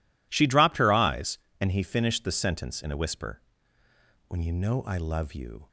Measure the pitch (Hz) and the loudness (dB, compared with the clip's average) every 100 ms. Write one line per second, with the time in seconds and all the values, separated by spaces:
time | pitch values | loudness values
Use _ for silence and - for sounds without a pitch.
0 | _ _ _ - 151 135 160 - 113 107 | _ _ _ 2 4 6 4 4 4 6
1 | 95 62 85 - _ _ 98 95 92 120 | 4 0 -8 -10 _ _ 0 0 0 0
2 | 117 110 98 - 101 85 64 - 76 73 | 0 0 -4 -2 -2 -2 -6 -8 -6 -4
3 | 80 - 60 52 _ _ _ _ _ _ | -4 -4 -10 -10 _ _ _ _ _ _
4 | _ _ _ 87 82 87 101 127 - 92 | _ _ _ -4 -2 -2 -2 -2 -4 -6
5 | 80 80 76 73 60 53 - | -2 -4 -4 -8 -12 -14 -18